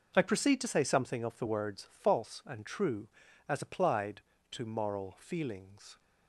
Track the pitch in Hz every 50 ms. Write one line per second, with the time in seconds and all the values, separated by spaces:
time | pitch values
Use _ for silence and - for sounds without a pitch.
0 | _ _ - 196 180 - 220 - - 285 277 254 - - - 175 143 - - 135
1 | 123 - 147 120 117 113 - - 127 107 110 107 104 104 101 - - - - -
2 | - 214 180 123 107 - - - _ - 135 107 107 - - - 208 160 117 101
3 | 110 _ _ - - - - _ _ - 147 - 147 _ - - 185 160 127 107
4 | 101 104 104 - _ _ _ _ _ _ - - 123 110 110 113 107 104 101 101
5 | 98 95 - - - - 185 170 156 127 104 95 95 98 101 104 - - - _
6 | _ _ _ _ _